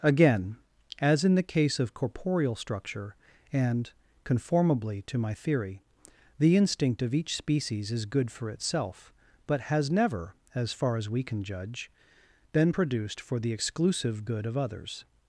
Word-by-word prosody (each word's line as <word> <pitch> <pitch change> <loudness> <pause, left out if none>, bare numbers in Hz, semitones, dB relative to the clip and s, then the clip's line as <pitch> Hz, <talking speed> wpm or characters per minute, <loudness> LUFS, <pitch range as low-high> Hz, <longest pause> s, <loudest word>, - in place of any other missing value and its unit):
Again, 140 - +6 0.4
as 145 +3 +5
in 190 -1 +7
the 185 - +4
case 150 -5 +2
of 120 -6 -1
corporeal 140 - -1
structure, 100 -1 -7 0.4
and 120 -3 0 0.3
conformably 125 - +1
to 130 - -5
my 110 -2 -1
theory, 105 - -3 0.6
the 160 +5 +7
instinct 150 - +3
of 125 -1 -1
each 160 +2 0
species 115 -8 -2
is 115 -2 -2
good 120 +2 0
for 115 -2 -8
itself, 105 - -4 0.3
but 145 -2 0
has 150 -1 0
never, 180 - +1 0.2
as 120 -3 -1
far 125 -1 0
as 110 -2 -4
we 120 +4 -1
can 115 -6 -5
judge, 100 +4 -9 0.6
been 160 +2 +5
produced 125 - -1
for 125 - -4
the 115 0 -2
exclusive 120 - 0
good 115 -1 -4
of 115 +4 -4
others. 140 -3 -5
125 Hz, 155 wpm, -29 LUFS, 110-150 Hz, 0.6 s, in